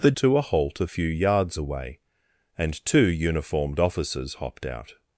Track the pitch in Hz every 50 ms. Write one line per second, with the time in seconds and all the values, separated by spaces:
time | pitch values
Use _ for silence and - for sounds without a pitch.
0 | - 143 139 - - 131 131 143 139 - - 80 73 69 - - 92 87 - -
1 | 85 80 80 80 92 98 104 101 95 85 - 80 73 71 73 67 65 62 65 _
2 | _ _ _ _ _ _ _ _ _ _ _ - 82 78 78 - _ - - 151
3 | 120 92 85 80 80 82 80 78 71 - - 76 73 71 71 78 87 90 - 87
4 | 76 - - 67 65 69 - - 67 64 _ - - 67 62 58 - - - _
5 | _ _ _